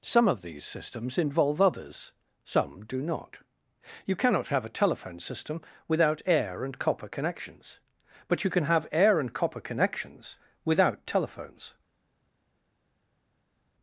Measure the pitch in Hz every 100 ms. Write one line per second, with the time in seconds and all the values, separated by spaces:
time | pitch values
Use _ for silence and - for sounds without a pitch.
0 | - 233 226 110 87 73 - - - 113
1 | 120 151 151 143 143 151 190 110 73 -
2 | - _ _ _ - 165 78 76 110 131
3 | 156 123 - - _ _ _ _ - -
4 | - 185 254 175 - 139 110 - 202 117
5 | 92 87 - 107 - 165 - - - 160
6 | 156 151 - 156 101 92 135 127 - -
7 | - - 151 175 - - - - _ _
8 | _ - _ 175 185 180 147 165 - 156
9 | 208 180 127 - 165 113 - 117 190 -
10 | - 127 - - _ _ 156 160 165 104
11 | - 196 143 - 76 - - _ _ _
12 | _ _ _ _ _ _ _ _ _ _
13 | _ _ _ _ _ _ _ _